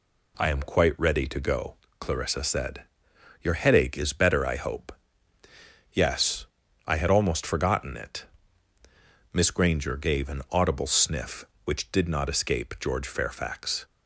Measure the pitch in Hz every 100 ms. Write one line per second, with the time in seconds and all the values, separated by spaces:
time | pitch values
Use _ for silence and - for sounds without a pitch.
0 | _ _ _ - 80 69 69 - 85 73
1 | 82 71 67 69 69 65 - - _ _
2 | - 65 64 - - - 64 - - _
3 | _ _ - - 85 82 147 107 64 71
4 | 76 - 92 76 65 62 - 58 - -
5 | _ _ _ _ - - - - _ -
6 | 76 67 - - - _ _ _ - 78
7 | - 98 101 80 - 82 90 101 71 57
8 | 52 - - - _ _ _ _ - _
9 | _ _ _ 92 85 - 87 78 69 67
10 | 80 71 69 69 - 90 90 67 67 -
11 | - 71 - - - _ - 78 - 95
12 | 85 76 69 - - 64 60 - 69 65
13 | 67 - 60 - 58 - - - - _